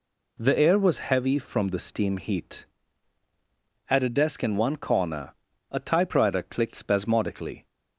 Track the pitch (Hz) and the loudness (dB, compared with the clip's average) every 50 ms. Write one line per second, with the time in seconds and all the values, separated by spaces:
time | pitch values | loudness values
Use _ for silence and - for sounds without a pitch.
0 | _ _ _ _ _ _ _ - 117 127 139 - 147 160 190 208 196 190 151 - | _ _ _ _ _ _ _ 0 2 2 4 4 4 4 4 4 4 2 2 0
1 | - - 135 131 127 131 139 143 - - - 120 98 98 90 87 - - - - | 0 0 0 0 2 0 0 0 -2 -2 -2 0 0 0 0 -2 -4 -4 -2 -2
2 | 104 98 98 92 - - 101 90 - _ - - - _ _ _ _ _ _ _ | -2 0 -2 -4 -4 -4 -4 -4 -4 _ -14 -14 -14 _ _ _ _ _ _ _
3 | _ _ _ _ _ _ _ _ _ _ _ _ _ _ _ _ _ - 139 135 | _ _ _ _ _ _ _ _ _ _ _ _ _ _ _ _ _ 0 0 2
4 | 131 123 117 139 147 156 - - - 110 104 98 110 131 156 - - - 123 98 | 2 0 2 0 0 0 0 -4 -2 -2 0 0 0 0 -2 -6 -2 0 0 0
5 | 90 82 78 73 69 - _ _ _ _ _ _ _ _ - 135 - - 160 170 | 0 -2 -4 -8 -8 -12 _ _ _ _ _ _ _ _ -8 -8 -2 0 0 0
6 | 185 175 - 147 117 101 87 92 - _ - - 117 - - - - - 104 101 | 0 2 2 2 2 4 2 -2 -4 _ -2 -2 -2 -2 -2 -12 0 0 0 0
7 | 95 110 113 113 104 - - - 82 76 65 - _ _ _ _ _ _ _ | 2 2 0 0 0 -2 -6 -6 -8 -8 -8 -10 _ _ _ _ _ _ _